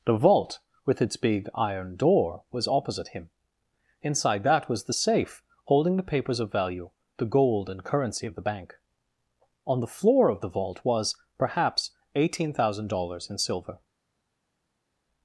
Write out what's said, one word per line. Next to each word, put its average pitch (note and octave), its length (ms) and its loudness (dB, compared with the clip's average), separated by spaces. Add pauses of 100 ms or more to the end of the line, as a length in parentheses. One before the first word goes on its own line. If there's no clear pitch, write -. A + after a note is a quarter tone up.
The A2+ 120 4
vault, C3+ 420 4 (260)
with - 160 2
its A2+ 140 0
big G#2 380 0
iron F#2+ 420 -4
door, A#2 560 2
was A#2+ 160 -4
opposite B2 420 -2
him. E2+ 200 -12 (720)
Inside A#2+ 420 0
that C#3+ 240 2
was A2+ 180 -2
the B2 80 -4
safe, - 500 0 (240)
holding D#3+ 320 4
the F#3+ 60 -2
papers C3 360 -2
of A2 120 -4
value, F#2 380 -2 (280)
the B2 80 -2
gold A2+ 440 2
and F#2+ 140 -10
currency B2+ 420 -2
of G#2 100 -10
the G2 60 -10
bank. G2+ 340 -6 (920)
On B2+ 140 2
the A#2 60 -2
floor A3+ 420 4
of G2+ 120 -2
the G#2+ 60 -6
vault F#2+ 360 -4
was, A2+ 320 0 (220)
perhaps, - 540 -2 (240)
eighteen D#3 380 0
thousand G#2+ 340 -2
dollars F2+ 420 -4
in G2+ 80 -8
silver. - 420 -6 (1500)